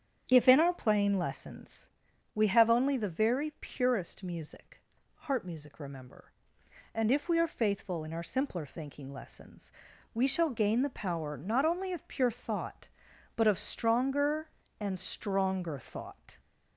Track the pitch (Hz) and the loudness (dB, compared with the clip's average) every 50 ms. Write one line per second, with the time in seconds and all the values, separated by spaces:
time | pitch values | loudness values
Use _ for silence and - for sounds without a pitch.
0 | _ _ _ _ _ - 254 247 - 254 254 277 330 349 349 - - 226 208 208 | _ _ _ _ _ 4 4 6 8 8 8 8 6 2 0 0 0 2 2 4
1 | 202 202 196 190 170 139 139 - - 147 - - - - - - - _ _ _ | 2 2 2 2 0 -2 -4 -6 -10 -10 -10 -10 -12 -14 -16 -18 -18 _ _ _
2 | _ _ _ _ _ _ _ 214 214 196 185 233 226 220 233 240 262 277 277 247 | _ _ _ _ _ _ _ 0 2 4 6 6 6 6 4 2 4 0 0 0
3 | 214 185 165 - 214 226 247 269 302 302 _ _ - - - - 254 254 247 208 | -2 -4 0 0 2 2 2 0 -2 -4 _ _ -16 -16 -4 0 2 2 2 0
4 | 170 - - - - 180 175 165 156 - - - _ _ - _ _ _ _ _ | -2 -6 -10 -8 -6 -6 -6 -6 -6 -8 -12 -18 _ _ -20 _ _ _ _ _
5 | _ _ _ _ - - 277 254 - 180 165 156 143 156 - - 143 139 139 135 | _ _ _ _ -2 -2 -2 -2 0 -4 -8 -8 -10 -14 -10 -10 -8 -8 -8 -10
6 | 127 120 - - - - _ _ _ _ _ _ _ _ - - - - _ 226 | -12 -14 -16 -18 -20 -20 _ _ _ _ _ _ _ _ -20 -20 -20 -8 _ 0
7 | 220 214 262 294 - - 330 330 330 320 - - 233 208 202 - - - 180 165 | 2 2 2 2 2 2 2 2 2 0 0 0 2 2 2 -2 -4 -4 -4 -4
8 | 156 156 160 165 170 - - 262 294 - - 175 151 - - 170 151 147 - - | -4 -4 -4 -6 -6 -2 -2 -2 -2 0 -4 -6 -6 -6 -8 -10 -10 -8 -10 -10
9 | 139 135 139 127 117 - - - - - - - - - _ - - - - - | -10 -8 -8 -10 -10 -12 -14 -16 -16 -16 -14 -16 -18 -18 _ -20 -20 -20 -20 -20
10 | - _ _ 220 247 269 - - 330 302 240 - 208 208 220 240 269 277 - - | -20 _ _ 0 0 2 2 2 0 0 2 2 2 2 4 2 0 0 -4 -4
11 | - 190 170 165 160 147 151 123 156 190 220 254 294 320 349 359 381 370 370 - | -2 -2 -2 -2 -2 -4 -4 -4 -4 0 0 2 2 2 0 0 -2 -4 -4 -6
12 | _ - - - 254 240 233 - - - 220 185 143 113 - - - - _ _ | _ -12 -2 0 0 0 0 -4 -6 -4 -2 -2 -2 -6 -8 -12 -20 -20 _ _
13 | - - - - - _ _ - 226 214 190 - - - - - - 226 226 240 | -20 -20 -20 -20 -20 _ _ 2 2 4 4 2 -4 -6 -6 -2 0 2 2 2
14 | 262 269 262 285 285 294 302 311 311 _ _ _ _ _ _ _ 208 202 190 180 | 0 0 0 0 0 0 0 -2 -6 _ _ _ _ _ _ _ -4 -4 -4 -4
15 | - - - - - 208 190 196 190 190 190 190 175 170 147 127 - - - 135 | -4 -6 -8 -6 -4 -2 0 0 0 0 0 -2 -4 -4 -6 -6 -8 -8 -8 -8
16 | 107 104 - _ _ - - - _ _ _ _ _ _ _ | -8 -8 -12 _ _ -20 -20 -20 _ _ _ _ _ _ _